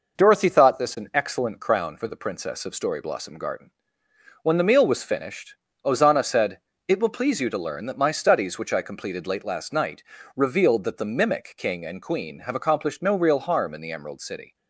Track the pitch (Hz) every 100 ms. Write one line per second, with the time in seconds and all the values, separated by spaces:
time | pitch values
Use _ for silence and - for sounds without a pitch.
0 | _ - 196 202 185 - 135 - 123 -
1 | 104 147 - - 120 - - 104 82 76
2 | 113 - 107 87 - - - - 104 76
3 | 78 67 - 78 76 64 - _ _ _
4 | _ _ - _ 160 170 180 269 196 123
5 | - 80 82 - - - _ _ 139 123
6 | 147 147 - 120 104 95 _ _ - 190
7 | 220 - 269 190 120 98 82 73 113 123
8 | 143 151 202 160 95 - 107 95 - 98
9 | 104 90 85 98 98 85 - 151 104 76
10 | _ - - - 135 151 170 117 110 -
11 | 104 123 220 - - - 107 87 82 92
12 | - 160 80 73 - 123 156 151 151 -
13 | 185 202 170 143 175 160 87 78 82 80
14 | 73 71 - - 80 _